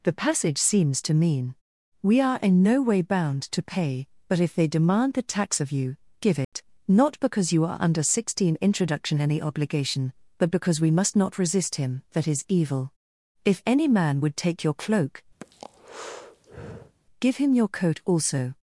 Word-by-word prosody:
The 175 - +1
passage 195 - 0
seems 150 -8 +3
to 160 - -1
mean:" 140 -6 +1 0.5
We 220 +7 +4
are 260 -2 +1
in 185 -3 +4
no 240 +8 +4
way 215 -7 +2
bound 160 -6 -2
to 180 - -2
pay, 140 -8 -5 0.2
but 185 -2 +1
if 170 -3 0
they 170 -2 +3
demand 185 - +2
the 260 -1 -2
tax 200 -5 -1
of 145 -1 -4
you, 135 0 -4 0.2
give 200 -9 +2
it, 135 -1 -5 0.3
not 260 +10 +4
because 205 - 0
you 165 -1 +3
are - - -6
under 165 -2 +1
sixteen 185 -1 +1
INTRODUCTION 175 -6 0
any 150 +2 0
obligation, 140 -4 -3 0.2
but 180 -2 +2
because 175 -3 0
we 160 -1 +3
must 190 +6 +2
not 190 0 0
resist 185 -2 0
him 130 -3 -5
that 160 -2 -2
is 150 -2 -1
evil. 140 -7 -1 0.5
If 200 -2 +2
any 280 +7 +3
man 160 - +2
would 150 -1 -2
take 175 -1 -2
your 155 -1 +1
cloak, 200 -6 -2 2.0
give 255 0 +1
him 275 -2 +4
your 230 -3 +4
coat 170 -5 -2
also." 140 -8 0
170 Hz, 175 wpm, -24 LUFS, 150-200 Hz, 2.0 s, We